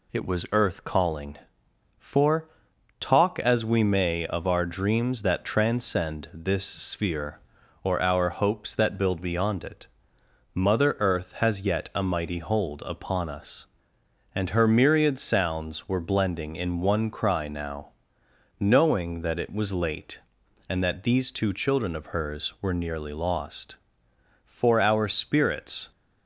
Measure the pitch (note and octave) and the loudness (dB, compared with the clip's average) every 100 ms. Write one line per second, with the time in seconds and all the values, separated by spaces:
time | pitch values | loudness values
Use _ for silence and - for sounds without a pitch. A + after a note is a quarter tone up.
0 | _ A2+ G2+ F2+ A2 G#2+ G2+ - - G2 | _ -6 -2 -4 2 2 2 0 0 2
1 | F2 D#2 C#2+ D2 - _ _ _ _ _ | 2 0 -8 -14 -20 _ _ _ _ _
2 | - C#3+ D3 D#3+ D#3+ _ _ _ _ _ | -2 2 2 0 -4 _ _ _ _ _
3 | - C3+ F3+ - B2 A#2+ A2 A#2 G#2+ G2 | 4 4 4 2 0 2 2 2 4 4
4 | F2+ E2+ E2 F2 F2+ F2 F2 F#2 G2+ A2+ | 2 0 -2 -2 0 2 0 -2 0 0
5 | B2 B2 G2+ F2 - - A2 A#2+ - G2+ | 0 0 0 0 0 0 2 0 0 -2
6 | D#2+ D#2 D2 E2 E2+ G2 - - - - | -2 -6 -10 -8 -2 -2 -2 -2 -2 0
7 | G2+ D2+ D2 - _ _ _ _ F#2+ F#2 | -2 -2 -6 -10 _ _ _ _ -2 0
8 | F2+ F#2 F2+ - G2+ - - - A2 F#2+ | 2 2 0 2 0 0 -6 0 0 2
9 | F#2+ E2+ F2 E2+ G#2 F#2+ - - - _ | 0 0 -2 -2 -2 -4 -8 -14 -20 _
10 | _ _ _ _ _ F#2 F#2+ A#2 C#3+ - | _ _ _ _ _ 0 2 4 2 2
11 | G2+ F2+ F2+ - A2+ G2 F#2+ E2 - G2 | 0 0 -4 -2 0 0 -2 -2 -4 -4
12 | F#2+ F2 E2 F2 E2 A2 E2+ D2 - E2+ | -2 -2 -2 -6 -2 -2 -2 -6 -10 -10
13 | - F#2 E2 D2 - - - _ _ _ | -4 -4 -4 -8 -12 -16 -20 _ _ _
14 | _ _ _ - F#2 G#2+ A2 A2+ C3+ D#3 | _ _ _ -4 0 2 4 6 4 4
15 | D3+ C3 - G#2 E2+ D#2+ D#2+ D#2 - F#2 | 2 0 0 0 2 -2 -6 -10 -4 -4
16 | F2 G2 F#2+ D#2+ D2+ D#2+ F2+ F2 F#2 G#2+ | 0 2 2 -2 -6 -4 -2 0 2 0
17 | A2 - G#2+ E2+ D2+ D2 C#2+ C#2+ - _ | -2 -2 0 0 -4 -6 -8 -8 -12 _
18 | _ _ _ _ _ _ G2+ B2+ D#3+ G#2+ | _ _ _ _ _ _ 4 4 4 2
19 | E2+ E2+ E2 E2 - G2+ G2+ F#2+ E2+ D2+ | -2 -4 -2 -2 -4 -4 -2 0 -2 -4
20 | - - _ _ _ _ - F#2 F2+ F2+ | -12 -18 _ _ _ _ -6 -2 -2 -2
21 | A#2+ B2+ B2+ - G#2+ F#2+ - C#3 G2+ D#2+ | 0 0 0 -2 -2 0 -2 0 -2 -6
22 | - E2+ D2+ D2 - - G2 F2 E2 D#2+ | -6 -4 -4 -6 -10 -6 -2 -2 -2 -4
23 | D2 D2+ E2+ E2+ D2 - - - _ _ | -6 -4 -2 -2 -4 -10 -12 -18 _ _
24 | _ _ _ _ _ - A#2+ A2+ G2+ A2 | _ _ _ _ _ 0 2 4 4 4
25 | G#2 - - D3+ B2 D2 - - - _ | 2 -2 0 2 2 -2 -4 -6 -6 _
26 | _ _ | _ _